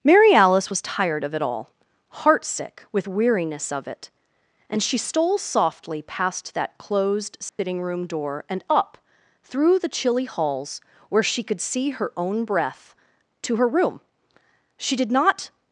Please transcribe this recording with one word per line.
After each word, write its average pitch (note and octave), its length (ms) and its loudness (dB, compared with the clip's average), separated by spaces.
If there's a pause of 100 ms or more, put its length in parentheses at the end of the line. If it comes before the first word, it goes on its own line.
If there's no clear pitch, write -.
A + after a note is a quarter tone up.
Mary G4 300 8
Alice F#3+ 380 4
was F#3+ 120 -6
tired D#3+ 420 -4
of D3 100 -6
it D#3 80 -2
all A#2+ 280 -4 (540)
heartsick - 560 0 (120)
with G3+ 160 -2
weariness F#3+ 640 -2
of C#3 160 -6
it - 220 -12 (640)
and G#3+ 120 -2
she - 140 -2
stole E4 400 0
softly D#3+ 640 -2
past - 520 -6
that - 240 -4
closed G3+ 640 -2
sitting F3+ 420 -6
room F3+ 240 -4
door D3+ 440 -6
and F#3+ 180 -4
up, - 300 0 (440)
through D#4+ 360 2
the F4+ 100 -2
chilly B3+ 380 0
halls C#3+ 520 -4 (300)
where G#3 140 2
she - 200 -2
could F#3+ 180 -4
see C4 300 -2
her A#3+ 280 -4
own G3 260 -2
breath, E3+ 500 -4 (460)
to A#3+ 160 -2
her A#3+ 100 4
room. A#3+ 340 0 (760)
She - 180 -4
did A#3 160 0
not C#4+ 400 0 (220)